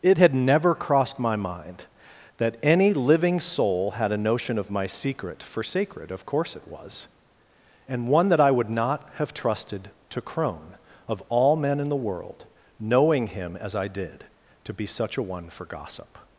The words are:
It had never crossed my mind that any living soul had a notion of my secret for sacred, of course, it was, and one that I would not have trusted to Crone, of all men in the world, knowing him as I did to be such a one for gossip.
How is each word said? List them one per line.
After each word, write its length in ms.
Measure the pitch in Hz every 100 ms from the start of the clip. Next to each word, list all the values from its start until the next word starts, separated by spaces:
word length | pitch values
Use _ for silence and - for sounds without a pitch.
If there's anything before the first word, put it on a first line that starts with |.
It 160 | 185 180
had 160 | 175
never 400 | 131 127 151 175
crossed 460 | 165 - 139 127 -
my 160 | 120
mind 500 | 107 95 87 80 90 - _ - - - _
that 200 | 117 113
any 300 | 147 175 202
living 460 | 170 123 160 175 175
soul 520 | - - 107 90 101
had 200 | 104 107
a 60 | 104
notion 400 | 107 120 - 113
of 140 | 95
my 160 | 101 98
secret 560 | - 139 - 90 78
for 180 | - -
sacred, 480 | - 180 202 - 82
of 160 | 92
course, 300 | - 143 170
it 120 | 110 -
was, 400 | - - - - _ _ _ _ _ _ _ -
and 200 | 127 120
one 220 | 147 196
that 100 | 160
I 120 | 139
would 180 | 127 110
not 400 | 113 117 147 - -
have 180 | 151
trusted 560 | - 120 107 - 101 98 _ _
to 120 | 123
Crone, 540 | - - 147 80 85 - _ - -
of 140 | 107 -
all 280 | 120 135 160
men 240 | 139 143
in 100 | 143
the 60 | 143
world, 500 | 113 90 - - - _ _ _
knowing 480 | 110 123 156 147 107
him 300 | 107 87 90
as 180 | 107 104
I 120 | 98
did 380 | 98 90 - - _ _ _
to 80 | -
be 140 | 104 104
such 320 | - 110 -
a 40 |
one 280 | 98 90 85
for 160 | - 85
gossip. 540 | 80 73 - - - -